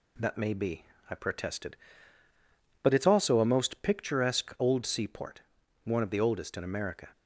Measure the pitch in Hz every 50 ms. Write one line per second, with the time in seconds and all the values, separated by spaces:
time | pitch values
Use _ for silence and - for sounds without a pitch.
0 | _ _ _ - 110 110 - - 107 107 107 98 101 92 80 - - _ _ _
1 | _ - 90 - - 95 - - - 85 - - - - - _ - - - -
2 | - - _ _ _ _ _ _ _ _ _ _ _ _ _ _ - 135 131 135
3 | - 185 208 202 - - 135 113 110 117 127 131 127 - - _ - - 202 -
4 | - - 151 135 127 127 123 - - - - - 131 123 135 127 110 - - -
5 | 107 - _ - - - - - _ _ _ _ _ _ _ _ _ - 113 117
6 | 113 92 101 101 110 117 113 90 78 - - - 87 90 95 104 104 95 85 -
7 | - - - _ _